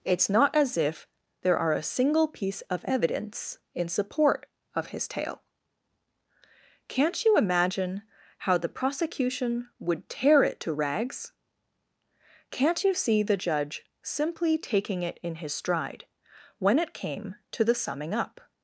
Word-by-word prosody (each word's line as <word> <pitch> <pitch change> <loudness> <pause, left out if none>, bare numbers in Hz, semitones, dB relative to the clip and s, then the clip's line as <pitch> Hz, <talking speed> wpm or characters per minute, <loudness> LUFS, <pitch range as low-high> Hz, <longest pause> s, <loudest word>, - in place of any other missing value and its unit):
It's 180 +1 +3
not 235 +9 +5
as 290 - +3
if 155 0 -1 0.3
there 180 -1 +3
are 160 - +2
a - - -2
single 300 - +3
piece 200 -9 -4
of 180 -1 -4
evidence 215 -4 -1
in 175 - -2
support 205 - +1 0.3
of - - -2
his - - -3
tale. - - -5 1.5
Can't 310 - +1
you 440 -2 +6
imagine 185 +1 +1 0.4
how 185 -2 +3
the 170 -1 -3
prosecution 255 -4 -2
would 170 -2 -3
tear 285 +1 +6
it - - -1
to 165 - -2
rags? 150 - -2 1.2
Can't 330 +8 +1
you 390 -1 +4
see 225 - +3
the 205 -1 +2
judge 150 -5 -2 0.2
simply 320 +1 0
taking 200 - -1
it 175 - -4
in 170 -2 -5
his 150 -3 -5
stride 175 -2 -3 0.5
when 205 - +4
it 340 -1 -3
came - - -6 0.2
to 225 - +2
the 235 +2 +4
summing 155 -6 -3
up? 235 - -3
210 Hz, 145 wpm, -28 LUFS, 175-280 Hz, 1.5 s, you